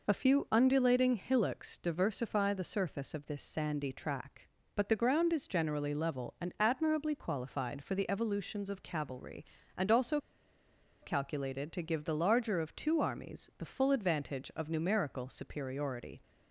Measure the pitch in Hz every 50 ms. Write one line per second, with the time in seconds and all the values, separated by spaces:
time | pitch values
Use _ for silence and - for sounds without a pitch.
0 | _ - 202 - - 254 277 277 - _ - 226 254 262 262 269 247 247 247 247
1 | 254 254 254 196 - - 262 254 185 135 - - - - - - - 175 160 170
2 | 185 220 - - 233 - - 208 202 202 202 185 175 - - 214 190 160 - 185
3 | - - - 147 - - 147 143 - - - 160 151 151 147 147 143 135 127 -
4 | - 156 139 131 - - _ - - _ _ _ _ _ _ - 196 - 226 196
5 | 233 247 277 320 339 339 330 - - - - 170 160 156 151 147 147 143 147 147
6 | 156 165 143 131 123 - _ _ 170 175 - - 208 220 262 - 320 311 311 302
7 | 277 302 294 _ - - 151 131 127 - - 143 127 123 - 143 - - 190 185
8 | 196 - 196 196 233 220 202 208 - - - 202 202 190 202 190 - - - 160
9 | 151 139 127 127 - - - - - - - - _ _ _ - 190 190 220 247
10 | 254 - 302 294 _ _ _ _ _ _ _ _ _ _ _ _ _ _ _ _
11 | - - 175 143 139 - - 143 139 135 131 135 143 165 - 180 165 156 160 151
12 | 151 - 156 151 165 190 226 247 226 226 202 170 160 - - - - 302 320 320
13 | 208 139 120 127 131 - - - - - _ _ 165 - - - 262 277 277 240
14 | 196 185 160 147 - - 147 131 - - - - 156 156 160 156 160 180 214 214
15 | 160 135 - 131 123 135 - - 139 _ - 147 139 131 131 139 147 139 127 120
16 | - 76 67 135 - _ _ _ _ _